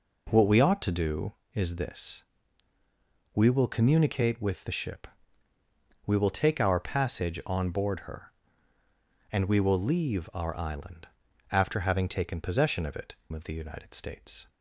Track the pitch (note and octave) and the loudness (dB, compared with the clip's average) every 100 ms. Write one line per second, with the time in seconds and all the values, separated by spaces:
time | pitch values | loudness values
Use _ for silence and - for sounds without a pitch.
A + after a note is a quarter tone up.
0 | _ _ - A2+ G2+ G#2+ D3+ G3 - F2 | _ _ 2 4 6 6 4 2 -2 0
1 | D#2 D2+ G2+ - _ A2 F2 F2 D2 - | -2 -2 -6 -10 _ -4 -4 -2 -6 -6
2 | - - _ _ _ _ _ _ _ _ | -10 -10 _ _ _ _ _ _ _ _
3 | _ _ _ - A2+ C3 B2 - A#2 D#3+ | _ _ _ 4 4 4 0 2 4 4
4 | D3+ - A#2 A#2 G#2 F#2+ - - - - | 2 2 0 0 -4 -4 -6 -6 -8 -10
5 | - _ _ _ _ _ _ _ _ _ | -18 _ _ _ _ _ _ _ _ _
6 | - G#2 G2 - D3+ D#3 G#2 F2+ - C#3 | 0 2 2 2 0 4 2 2 0 -2
7 | C3 - F2 E2 - F#2 F2+ F#2+ G2+ F#2+ | -2 -2 -4 -4 -4 -2 0 -2 -2 -4
8 | - - - _ _ _ _ _ _ _ | -8 -14 -16 _ _ _ _ _ _ _
9 | _ _ _ G#2 F#2+ G#2 G2 F#2+ G#2 F3 | _ _ _ 0 2 4 4 2 2 0
10 | D3+ G2 D#2+ F#2 E2 D#2+ D#2+ D2+ E2+ E2+ | 0 -2 -4 -6 -4 -4 -6 -6 -10 -16
11 | - _ _ _ _ G2 F#2+ - F2+ F#2 | -20 _ _ _ _ 0 2 0 0 0
12 | F#2 - E2+ E2+ - F#2+ D3+ - D#2 - | 0 -2 -4 -4 -2 0 2 0 -4 -6
13 | - - _ D#2+ D#2 D#2+ D2+ - - - | -12 -20 _ -10 -6 -8 -8 -12 -8 -8
14 | - - - - - _ | -8 -12 -12 -12 -12 _